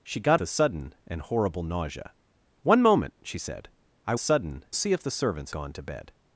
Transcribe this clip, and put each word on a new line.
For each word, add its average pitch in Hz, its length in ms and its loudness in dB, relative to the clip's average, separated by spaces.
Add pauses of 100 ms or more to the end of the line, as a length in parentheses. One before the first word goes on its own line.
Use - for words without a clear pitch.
She - 160 -6
got 147 220 4
a 90 40 -2
sudden 82 500 0 (120)
and 82 140 -6
horrible 95 420 0
nausea. 82 500 -6 (480)
'One 233 200 6
moment,' 208 320 6 (100)
she - 140 -10
said, - 320 -10 (360)
'I 113 100 0
sudden 90 560 -2
see - 200 -2
if 180 120 0
the 135 60 -4
servants 80 420 -2
gone 71 220 -8
to - 80 -10
bed. 65 300 -12 (240)